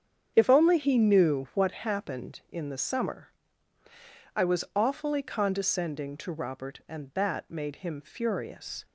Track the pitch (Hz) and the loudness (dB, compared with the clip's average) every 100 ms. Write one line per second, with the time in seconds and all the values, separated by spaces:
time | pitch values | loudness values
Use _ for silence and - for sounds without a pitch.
0 | _ _ _ - 214 269 330 339 285 254 | _ _ _ 2 6 6 8 4 4 4
1 | 214 202 165 139 139 196 190 - 233 202 | 6 6 6 2 -2 0 -2 -2 -4 -4
2 | - 131 - - _ 170 147 135 - 254 | -4 -8 -8 -14 _ -8 -6 -6 -4 -2
3 | 208 - - _ _ _ _ _ _ - | -2 -6 -14 _ _ _ _ _ _ -20
4 | - - - - 180 180 - 208 240 277 | -20 -20 -8 -2 2 0 -2 0 0 0
5 | 294 285 269 - 202 190 190 - 170 151 | -4 -4 -4 -2 0 0 -2 -2 -4 -4
6 | 139 147 - 156 127 135 135 - - 156 | -8 -8 -8 -6 -6 -6 -10 -12 -12 -10
7 | 139 - 202 131 - 165 147 139 175 147 | -6 -2 -2 -4 -8 -8 -6 -6 -8 -8
8 | - - 233 180 113 - - - - | -12 -4 -2 -2 -6 -10 -14 -14 -14